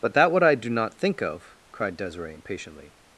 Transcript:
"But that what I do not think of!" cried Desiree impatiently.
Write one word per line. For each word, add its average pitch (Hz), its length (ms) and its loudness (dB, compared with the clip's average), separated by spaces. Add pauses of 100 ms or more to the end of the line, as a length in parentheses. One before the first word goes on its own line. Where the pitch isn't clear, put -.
"But 107 140 -2
that 160 160 6
what 180 120 4
I 151 120 8
do 120 140 -8
not 117 240 -2
think - 280 -4
of!" - 360 -8 (140)
cried 98 240 -6
Desiree 85 400 -8
impatiently. 78 640 -12 (220)